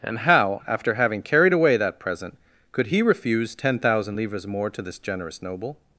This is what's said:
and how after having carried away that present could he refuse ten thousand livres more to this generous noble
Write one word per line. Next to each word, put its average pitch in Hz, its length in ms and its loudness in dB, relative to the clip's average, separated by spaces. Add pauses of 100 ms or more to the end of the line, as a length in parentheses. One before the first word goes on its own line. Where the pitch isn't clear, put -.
and 113 160 -6
how 110 480 2
after 113 280 -2
having 110 260 0
carried 175 320 4
away 160 240 4
that 101 220 -2
present 90 380 -8 (340)
could 120 160 -2
he 180 140 2
refuse 117 540 0
ten 131 240 0
thousand 107 380 0
livres 104 300 -6
more 101 240 -4
to - 120 -10
this 90 160 -12
generous 90 440 -8
noble 95 380 -10 (180)